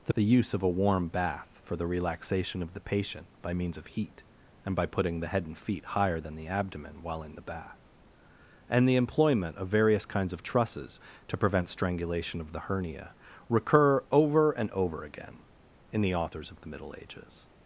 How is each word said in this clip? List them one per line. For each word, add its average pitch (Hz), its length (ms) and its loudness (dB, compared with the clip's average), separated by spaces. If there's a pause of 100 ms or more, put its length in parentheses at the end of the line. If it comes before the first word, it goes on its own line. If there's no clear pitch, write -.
The - 100 0
the 107 100 4
use 117 300 4
of 92 80 -2
a 92 60 4
warm 92 420 2
bath 87 520 -4
for 87 140 -6
the 85 100 -2
relaxation 90 760 -2
of 85 100 -8
the 101 80 -12
patient - 480 -4 (140)
by 87 100 -6
means 87 240 -2
of 78 120 -14
heat - 360 -8 (400)
and 98 100 -4
by 85 120 0
putting 85 340 -2
the 82 60 -4
head 92 200 -2
and 78 120 -12
feet 92 300 -6
higher 92 340 0
than 78 140 -12
the 78 120 -12
abdomen 82 560 -6
while 80 200 -6
in 73 120 -14
the 85 60 -16
bath, - 500 -14 (800)
and 123 180 6
the 131 80 6
employment 123 600 4
of 95 100 -6
various 107 380 4
kinds 95 260 0
of 87 120 -8
trusses - 580 -2 (260)
to - 100 -4
prevent 92 300 2
strangulation 85 720 -2
of 80 140 -10
the 85 80 -8
hernia 92 540 -6 (340)
recur 139 640 4
over 151 400 6
and 113 180 -2
over 82 320 -2
again, - 400 -16 (480)
in 110 100 0
the 92 140 2
authors 80 360 -4
of 85 100 -20
the 82 80 -14
Middle 76 280 -12
Ages. - 520 -20 (180)